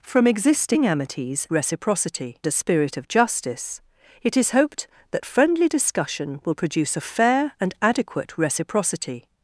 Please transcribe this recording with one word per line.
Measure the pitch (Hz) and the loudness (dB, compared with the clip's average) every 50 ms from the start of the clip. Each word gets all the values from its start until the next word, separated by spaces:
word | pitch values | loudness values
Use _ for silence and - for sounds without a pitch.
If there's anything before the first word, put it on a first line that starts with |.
From | _ - - 262 240 | _ 2 2 4 4
existing | 240 233 214 196 277 311 - - - 233 311 277 | 6 4 4 4 2 2 2 2 0 2 2 2
amities | 208 160 143 139 - - - 127 127 135 147 - _ | 2 2 0 -2 -4 -6 -8 -6 -4 -4 -6 -4 _
reciprocity | 160 156 143 - 165 - - 214 208 - - 165 - - 139 120 - _ - | -2 0 0 -2 -4 -2 -2 -2 0 0 -2 -6 -6 -8 -10 -12 -12 _ -6
a | 156 | -4
spirit | - - - - 180 156 147 135 - 139 | -4 -2 0 2 2 2 2 0 -2 -8
of | 131 _ | -10 _
justice | - 226 240 226 - - - 127 113 - - - - - _ _ _ _ _ _ _ _ | 2 2 2 2 0 -6 -6 -6 -8 -8 -10 -12 -14 -16 _ _ _ _ _ _ _ _
it | - 233 - | -4 0 2
is | 254 233 - | 2 0 4
hoped | - 254 302 294 - - - _ _ _ _ _ | 4 2 2 2 -2 -12 -14 _ _ _ _ _
that | - - - | -8 -8 -8
friendly | - - 240 285 320 339 330 339 311 | -2 2 4 4 4 4 2 2 2
discussion | - - - - - 190 147 - - - 147 143 139 143 _ | 2 0 0 0 0 -2 -4 -4 -4 -6 -6 -8 -8 -6 _
will | 170 | -4
produce | 151 - - 156 - 160 151 - - | -2 -2 -2 -2 0 -2 -2 0 -2
a | 151 | -6
fair | - - - - 233 240 254 269 294 285 - _ | -6 -6 0 2 2 4 4 2 0 -2 -2 _
and | 190 190 - _ | -4 -4 -2 _
adequate | - 220 240 - 226 - - 143 131 - - | 0 2 2 0 -2 -4 -6 -8 -6 -6 -2
reciprocity. | - 160 147 - - 160 - - 214 185 - - 143 - - 127 120 _ _ _ _ | -2 -2 0 0 -4 -4 -2 -2 -2 0 -2 -6 -6 -8 -10 -12 -12 _ _ _ _